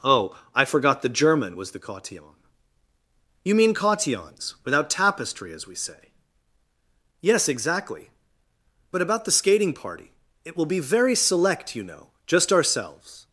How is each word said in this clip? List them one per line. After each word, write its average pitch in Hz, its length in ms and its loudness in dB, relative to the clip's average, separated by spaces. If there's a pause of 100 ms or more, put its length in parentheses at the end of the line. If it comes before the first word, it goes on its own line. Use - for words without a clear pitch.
Oh, 123 320 2 (200)
I 131 100 6
forgot 139 360 2
the 131 80 0
German 127 480 2
was 95 180 -10
the - 60 -16
cotillon. 90 560 -16 (1080)
You 196 120 0
mean 220 200 4
cotillons, 151 880 -4
without 143 280 0
tapestry, 180 640 -2
as 80 140 -14
we 92 80 -20
say." - 360 -14 (1080)
"Yes, 202 280 2
exactly. 135 600 -6 (800)
But 180 100 -4
about 214 240 -2
the 175 60 -4
skating 196 420 2
party. - 400 -14 (320)
It 165 120 -12
will 165 80 0
be 180 140 -2
very 226 360 2
select, 180 600 0
you 110 80 -8
know; 76 260 -16 (180)
just 175 260 2
ourselves. - 800 -2